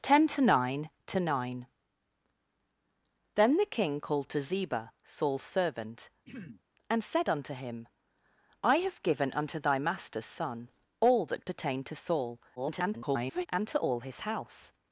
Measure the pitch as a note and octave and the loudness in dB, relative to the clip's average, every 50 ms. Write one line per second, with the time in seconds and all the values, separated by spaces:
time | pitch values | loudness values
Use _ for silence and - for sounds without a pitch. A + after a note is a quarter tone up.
0 | - - C#4 D4+ D#4+ D4+ - C#4+ C4+ G#3+ D3+ B2+ B2 B2+ C3+ C#3+ D#3 - _ _ | 6 6 6 6 6 6 4 4 6 6 6 6 4 2 0 -2 -6 -8 _ _
1 | _ - - F#3+ F3+ E3 D3 B2+ B2 B2+ B2+ B2 B2+ _ _ _ _ _ _ _ | _ -2 0 0 2 2 0 0 0 -2 -4 -8 -10 _ _ _ _ _ _ _
2 | _ _ _ _ _ _ _ _ _ _ _ _ _ _ _ _ _ _ _ _ | _ _ _ _ _ _ _ _ _ _ _ _ _ _ _ _ _ _ _ _
3 | _ _ _ _ _ _ _ - G#3 A#3+ C#4+ F4+ G#4 - - - G3 D3+ C#3+ D3 | _ _ _ _ _ _ _ 4 6 6 6 4 4 2 2 0 0 2 0 -2
4 | - - D3+ C#3+ C#3 _ - D3+ C#3 - F#3 G3 F#3+ D3 C3 A2+ A2+ A#2 _ _ | -2 0 0 0 0 _ -2 -2 0 0 -2 -2 0 -2 -2 -4 -4 -6 _ _
5 | _ - - - E3 C#3+ C3+ C3 - - - F#3+ F3+ E3 - A#2 A2 G#2+ A#2 - | _ -10 -4 0 0 0 0 0 -2 0 0 0 0 0 -2 -4 -8 -8 -10 -12
6 | - - _ _ _ - - B3+ F3+ C#3+ A2 - _ _ _ _ _ _ A3+ A#3 | -16 -18 _ _ _ -16 -14 -14 -14 -14 -16 -20 _ _ _ _ _ _ -2 -2
7 | - - - E4 E4+ G#3+ E3 D3 C3+ - C#3 B2+ C3+ B2 A#2 A#2 A#2 _ _ _ | -2 0 0 0 2 2 0 -2 -2 -8 -8 -8 -8 -8 -8 -10 -12 _ _ _
8 | _ _ _ _ _ _ _ _ _ _ _ _ - A3 C4+ E4 F4+ F#4+ - - | _ _ _ _ _ _ _ _ _ _ _ _ 2 4 4 4 2 -2 -6 -2
9 | - F#3 C#3+ C3+ C#3+ C3+ - C#3+ D3+ C#3+ - D#3 - D3 C#3 C3+ C#3+ D#3+ - F3+ | 0 0 2 2 0 -2 0 -4 -4 -4 -6 -2 0 0 0 2 0 -2 -4 -4
10 | - - - A2 - - - - E3+ C#3+ A#2+ A#2 A#2+ - _ _ _ _ _ _ | -6 -6 -6 -6 -6 -4 -4 -4 -4 -4 -6 -8 -12 -14 _ _ _ _ _ _
11 | A3 A#3+ B3+ A#3 E3+ - - - _ - F3+ - - D3 C3 C3 C3+ - D#3 - | 4 4 4 4 0 -2 -6 -6 _ -8 -8 -4 -2 -2 -2 -2 -4 -6 -6 -6
12 | - - E3+ D3+ B2 A#2+ A#2+ - - - _ B2+ C3 D3+ E3 - F3+ G3 G#3+ A#3 | -2 0 0 0 0 -4 -8 -12 -16 -18 _ -6 -6 -4 -2 -2 -2 -2 -2 -4
13 | - - C#3 B2 A#2+ - - F4 F4+ - - F#3 G#3+ - - D4 - D3 B2 A#2+ | -2 0 0 0 0 -2 -4 -6 -4 -2 -2 -2 -2 0 -2 0 0 0 0 -2
14 | A#2 C3+ - - - G#3+ A3 F3+ A#2 - - - - - _ _ _ _ | -4 -8 -10 -6 -6 -4 -4 -4 -6 -8 -10 -10 -10 -12 _ _ _ _